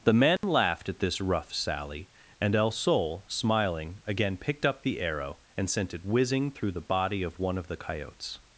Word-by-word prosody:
The 115 - +7
men 170 - +6
laughed 90 - +3
at 95 - -5
this 95 0 0
rough 90 -5 -1
sally; 75 +1 -3 0.3
and 105 +1 +3
El 110 +1 +4
Sol, 95 -5 +1
smiling, 100 -6 0
again 100 -2 +1
picked 145 +10 -2
up 135 -1 +2
the 135 - -1
arrow, 75 -4 -3 0.2
and 95 -1 -1
sent 95 -3 0
it 90 +2 -9
whizzing 130 +5 +2
through 105 -7 -3
the 85 -3 -9
body 95 +1 +1
of 85 -1 -4
one 95 0 -1
of 90 -3 -6
the - - -6
coyotes. - - -8
95 Hz, 195 wpm, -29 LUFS, 85-115 Hz, 0.3 s, The